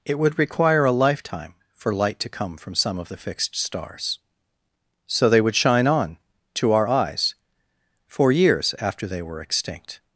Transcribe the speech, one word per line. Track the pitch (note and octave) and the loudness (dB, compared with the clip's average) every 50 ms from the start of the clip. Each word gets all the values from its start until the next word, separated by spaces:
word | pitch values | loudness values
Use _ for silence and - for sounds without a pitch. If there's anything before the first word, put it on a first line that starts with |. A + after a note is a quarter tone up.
| _ | _
It | - C#3+ | -6 -2
would | C#3+ D#3 D3+ D3+ - | 0 0 0 2 0
require | D3+ - - - E3 D#3+ D#3+ D#3 C#3+ | -2 -2 0 2 2 4 4 4 4
a | C3 | 4
lifetime | B2 B2 C3 C#3 D3 - _ - - E2 D#2 D#2+ - _ _ _ _ | 4 4 4 4 2 0 _ -10 -10 -10 -10 -14 -18 _ _ _ _
for | _ - A2+ G#2 | _ -4 -2 0
light | G2 G2+ G#2 - _ | 2 0 0 -2 _
to | - - | -10 -10
come | - - G#2 F2+ E2 | -6 -6 -6 -6 -6
from | D#2 - - F2+ | -12 -12 -6 -4
some | - - A2 F#2+ | -2 -2 -2 -4
of | F2+ E2+ - | -6 -8 -8
the | F#2+ | -12
fixed | - - - F2 - - - - | -10 -8 -10 -6 -6 -6 -6 -6
stars. | - - - - F2+ - - - - - - - - _ _ _ _ _ _ _ _ _ _ _ _ _ _ _ _ _ | -8 -8 -6 -8 -8 -10 -10 -12 -10 -8 -8 -8 -10 _ _ _ _ _ _ _ _ _ _ _ _ _ _ _ _ _
So | - - - B2+ A2+ | -8 0 2 4 6
they | A2+ A2+ | 6 6
would | A2 A2+ G#2+ | 4 4 0
shine | - - C#3 B2 B2 B2 | 2 2 2 4 4 4
on, | C#3 D#3 D3+ A2 D#2 D#2+ _ _ _ _ _ _ _ _ | 4 2 0 0 -4 -8 _ _ _ _ _ _ _ _
to | - - A2+ | -2 0 2
our | G#2+ A2 A2 | 2 2 2
eyes, | A2 B2+ C3+ G#2 D2 D2 - - - - _ _ _ _ _ _ _ _ _ _ _ _ _ _ | 2 0 0 0 -2 -4 -4 -4 -4 -6 _ _ _ _ _ _ _ _ _ _ _ _ _ _
for | _ - - C#3+ C3 | _ -2 2 2 4
years | C3 E3 F#3 E3+ G#2 D2+ - - - - | 4 4 4 4 4 2 -2 -6 -4 -2
after | G#2+ G2+ - - A2 | -4 -4 -4 -4 -8
they | F#2 F#2 F2+ | -6 -6 -8
were | E2+ E2 E2 D#2 | -8 -8 -10 -12
extinct. | D#2 _ - - - - D#2 D#2 _ - - - _ _ _ | -8 _ -6 -6 -4 -6 -12 -12 _ -20 -20 -20 _ _ _